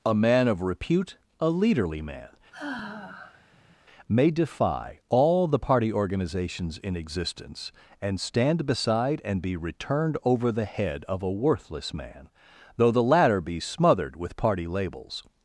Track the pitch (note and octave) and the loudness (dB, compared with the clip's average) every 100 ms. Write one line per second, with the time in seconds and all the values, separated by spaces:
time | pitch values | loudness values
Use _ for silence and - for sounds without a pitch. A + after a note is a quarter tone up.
0 | A2+ A2 A2 B2+ B2 F#2 F#2 F2+ - E3+ | 2 4 4 4 4 2 -2 -4 0 0
1 | G3 - _ _ D#3+ E3+ A3 E3+ F2 D#2 | 0 -14 _ _ -2 2 2 2 0 -4
2 | D2+ - B1 _ _ - C#4+ B3 G#3+ G#3+ | -8 -12 -16 _ _ -12 -10 -8 -10 -12
3 | F#3+ F#3+ - _ _ _ _ _ _ - | -14 -16 -20 _ _ _ _ _ _ -20
4 | - A2 D#3 D#3+ E3 - G2+ C2 A#1 - | 0 4 4 2 -2 0 0 0 -8 -16
5 | _ B2 D3+ F3+ F3 C#3+ - B2+ A2 G#2 | _ 4 4 4 2 0 2 2 4 0
6 | G2+ F#2+ F2 F#2+ F2+ - E2+ D#2+ G2+ F2 | 0 0 -2 -2 -4 -4 -6 -6 -6 -6
7 | D#2 E2+ E2+ - - - - - - _ | -4 -4 -4 -8 -14 -14 -14 -16 -20 _
8 | G2+ F#2+ - A#2+ C3 E3 C#3 A#2+ - A2 | -4 -4 -2 0 2 2 0 -2 0 0
9 | B2+ D#3 - F#2+ F#2 F2 E2 - - C#3+ | 0 -2 -2 -2 -2 -4 -6 -8 -4 0
10 | D#3+ C#3 B2 B2 A#2+ A2+ G#2+ - F#2+ D2 | 0 0 0 2 2 -2 -4 -2 -2 -4
11 | - F#2+ F#2+ G2 C#3+ A2+ - D2+ - D#2+ | -4 -4 -2 0 0 0 -4 -10 -8 -10
12 | B1 - - _ _ - - - A#2+ A#2 | -10 -16 -20 _ _ -20 -16 2 4 4
13 | A#2+ E3 D3 G2+ E2 E2+ - - E3+ G#2+ | 4 6 6 4 0 -6 -6 2 4 4
14 | C#2 E2 E2+ - A#2 F#2 E2+ F#2+ F#2 C2 | 0 -6 -8 -2 0 0 -2 -4 -4 -8
15 | - - - _ | -14 -16 -16 _